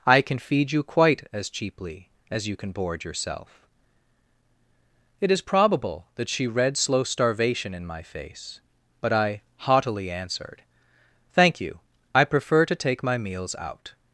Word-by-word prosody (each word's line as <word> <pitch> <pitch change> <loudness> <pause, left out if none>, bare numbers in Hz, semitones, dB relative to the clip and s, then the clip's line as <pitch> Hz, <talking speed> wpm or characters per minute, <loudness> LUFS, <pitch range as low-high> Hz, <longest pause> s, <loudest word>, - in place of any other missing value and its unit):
I 130 +2 +9
can 135 -1 -5
feed 145 +2 0
you 150 -1 +1
quite 160 -1 +4
as 105 -2 -6
cheaply 95 -3 -10 0.2
as 110 -1 -4
you 105 - -4
can 100 +1 -10
board 90 -4 -6
yourself." - - -8 1.6
It 195 - 0
is 190 -2 +4
probable 195 - +2
that 120 - -5
she 130 -3 -1
read 125 +4 +1
slow 130 0 +3
starvation 115 -4 0
in 85 0 -11
my 80 -1 -10
face, - - -14 0.4
but 115 - -1
I 105 -2 +1 0.2
haughtily 120 -8 +1
answered, 90 +1 -8 0.7
"Thank 180 -2 +6
you, - - -8 0.4
I - - +9
prefer 155 +3 +3
to 180 - -1
take 130 -5 -2
my 125 -1 0
meals 95 -4 -6
out." - - -12
120 Hz, 155 wpm, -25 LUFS, 100-140 Hz, 1.6 s, I